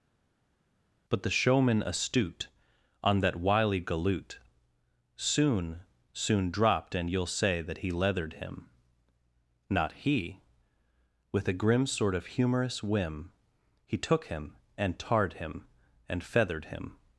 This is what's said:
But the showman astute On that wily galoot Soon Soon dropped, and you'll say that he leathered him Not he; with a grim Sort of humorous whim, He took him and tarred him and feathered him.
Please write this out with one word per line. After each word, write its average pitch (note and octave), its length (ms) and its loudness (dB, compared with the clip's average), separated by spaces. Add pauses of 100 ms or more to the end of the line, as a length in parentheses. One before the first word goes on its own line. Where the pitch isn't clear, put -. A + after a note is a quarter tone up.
(1080)
But G#2 120 0
the G2+ 80 -2
showman B2+ 520 4
astute - 680 -2 (520)
On G2+ 200 4
that F2+ 160 0
wily G2+ 420 2
galoot E2+ 600 -2 (760)
Soon F#2 680 0 (300)
Soon G2 380 2
dropped, G2+ 440 2
and F2 160 -2
you'll F2+ 160 0
say F2+ 360 0
that E2+ 160 -6
he F#2 140 -4
leathered F2 420 0
him - 360 -12 (1000)
Not E2 240 0
he; G2+ 480 -4 (920)
with G2+ 160 0
a G2 60 0
grim A2+ 320 4
Sort G#2 280 0
of F2 120 -2
humorous B2+ 580 -2
whim, F2 480 -2 (540)
He - 100 -4
took - 300 0
him D#2 320 -8 (220)
and F#2 180 -2
tarred G#2 380 0
him D#2+ 320 -10 (420)
and F2 140 -4
feathered F2 420 0
him. - 320 -12 (220)